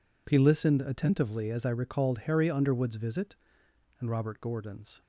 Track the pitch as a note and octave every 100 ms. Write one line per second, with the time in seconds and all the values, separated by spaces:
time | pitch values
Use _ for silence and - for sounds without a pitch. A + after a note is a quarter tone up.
0 | _ _ - C#3+ C#3 D3+ D#3+ C#3 C3+ C3
1 | D#3 G3 A#2+ A2+ G#2+ A#2 B2+ A#2+ B2 -
2 | C3 A#2 - D#3+ D#3+ C#3 C#3 B2 B2+ A2
3 | A2+ C3 G3+ - _ _ _ _ _ _
4 | A#2 A2+ A2 G#2 A#2 A#2 G#2 G2+ G#2 -